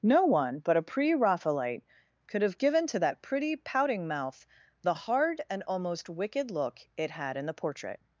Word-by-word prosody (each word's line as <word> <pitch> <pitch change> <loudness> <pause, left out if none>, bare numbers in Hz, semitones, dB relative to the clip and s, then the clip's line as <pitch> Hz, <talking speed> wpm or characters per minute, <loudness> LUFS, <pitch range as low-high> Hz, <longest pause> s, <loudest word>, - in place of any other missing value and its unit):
No 305 - +7
one 140 - +3
but 165 +2 +3
a - - +5
pre 275 - +1
Raphaelite 155 - +2 0.4
could 210 - -2
have 205 -3 +2
given 320 +6 +4
to - - -1
that - - +1
pretty 295 +3 -1
pouting 265 - 0
mouth 135 -4 -5 0.4
the 175 0 +3
hard 280 - +1
and 195 0 -4
almost 180 -2 -4
wicked 210 +9 -3
look 150 -5 -3 0.2
it 155 -1 -2
had 140 -4 -5
in 135 - -5
the 160 - -4
portrait. 150 -1 -6
185 Hz, 185 wpm, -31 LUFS, -, 0.4 s, No